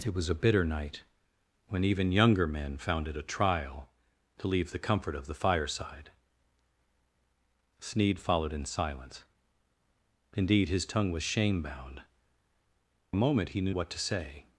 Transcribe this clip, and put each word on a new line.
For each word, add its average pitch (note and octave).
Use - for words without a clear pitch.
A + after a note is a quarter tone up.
It F#2+
was F2
a F2+
bitter G2+
night D2+
when F#2
even F#2+
younger G2
men D2
found D#2+
it D2+
a D2+
trial C#2+
to -
leave F#2
the F2+
comfort F#2
of C#2
the D2+
fireside. -
Sneed G2+
followed D#2+
in D2
silence. C#2
Indeed, G2
his F#2
tongue G#2
was D#2+
shame G#2
bound. C2+
A -
moment, A2+
he G2
knew F#2+
what F2
to -
say. D2